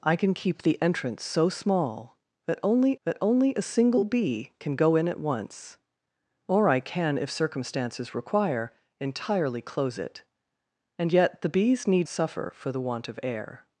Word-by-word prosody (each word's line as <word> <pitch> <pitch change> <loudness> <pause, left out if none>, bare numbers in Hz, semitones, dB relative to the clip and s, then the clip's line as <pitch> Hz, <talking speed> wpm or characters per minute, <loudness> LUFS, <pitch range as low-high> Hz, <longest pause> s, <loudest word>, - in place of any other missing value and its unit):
I 155 +1 +4
can 190 +2 +2
keep 175 -3 -3
the 160 -2 +2
entrance 160 - 0
so 165 +1 +2
small, 150 - -2 0.3
that 165 - -1
only 250 +7 +4
that 165 - -2
only 255 +6 +4
a 205 - -1
single 235 +1 +4
bee 205 - -1
can 145 -3 -4
go 160 +2 +5
in 160 +2 +3
at 175 - -3
once, 130 -9 -5 0.7
or 200 +2 +5
I 130 - +5
can, 155 +2 -1
if 140 - -4
circumstances 130 -6 -4
require, 120 - -1 0.3
entirely 140 - -2
close 130 0 -4
it, - - -9 0.7
and 170 -1 -1
yet 180 -1 +4
the 175 - 0
bees 235 +9 +2
need 180 -5 +3
suffer 160 0 -3
for 135 - -6
the 130 - -4
want 125 -2 -4
of 115 - -10
air. 115 -4 -7
160 Hz, 170 wpm, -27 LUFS, 130-190 Hz, 0.7 s, go